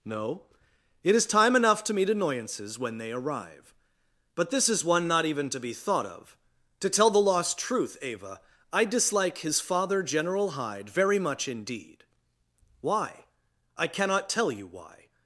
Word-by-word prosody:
"No. 110 0 -7 0.6
It 195 +5 +5
is 230 - +5
time 215 +4 +5
enough 215 -4 +5
to 220 - -1
meet 190 0 +1
annoyances 120 - -3
when 120 -3 -5
they 115 0 -9
arrive. 125 - -8 0.6
But 175 0 -1
this 265 -3 +4
is 215 -7 +2
one 175 +1 +2
not 165 -1 +3
even 145 -3 -2
to 135 - -4
be 120 -2 -7
thought - - -2
of - - -17 0.4
to 195 - -1
tell 210 +4 +6
the 205 -1 +6
lost 175 -3 +2
truth, 250 +7 -2
Ava, 100 -7 -10 0.3
I 225 - +4
dislike 205 -5 +1
his 155 -2 +1
father, 190 +1 0
General 185 +4 -1
Hyde, 105 - -8
very 195 - +2
much 145 -8 -3
indeed." 115 -2 -10 0.8
"Why?" - - -3 0.5
"I - - 0
cannot 195 +2 -1
tell 225 +3 +1
you 100 -3 -11
'why.' 90 - -20
175 Hz, 165 wpm, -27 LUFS, 125-200 Hz, 0.8 s, tell